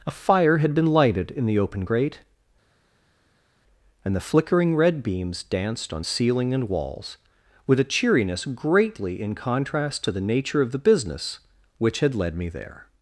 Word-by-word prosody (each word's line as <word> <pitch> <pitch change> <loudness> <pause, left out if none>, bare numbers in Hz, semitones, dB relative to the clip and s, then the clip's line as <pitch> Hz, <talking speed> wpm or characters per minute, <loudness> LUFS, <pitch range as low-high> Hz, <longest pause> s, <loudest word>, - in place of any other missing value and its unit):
A - - -3
fire 175 -5 +4
had 155 -1 +2
been 160 +1 +3
lighted 130 - +3
in 135 -5 -4
the 105 -1 +1
open 100 -1 -3
grate, 120 +9 -1 1.8
and 95 0 -2
the 90 - -5
flickering 165 +2 +3
red 160 -3 +3
beams 90 -4 -5
danced 95 +4 -5
on 80 0 -7
ceiling 125 +7 0
and 130 -4 -2
walls 95 - -6 0.5
with 135 0 +4
a 135 - +3
cheeriness 105 - +1
greatly 140 - 0
in 105 0 -5
contrast 140 +4 -3
to - - 0
the 95 -2 -6
nature 130 +8 0
of 130 -2 -1
the 135 - -3
business 145 - +1 0.4
which 115 +6 0
had 145 -3 +2
led 85 -7 -3
me 85 0 -6
there. - - -14
125 Hz, 165 wpm, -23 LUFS, 100-155 Hz, 1.8 s, fire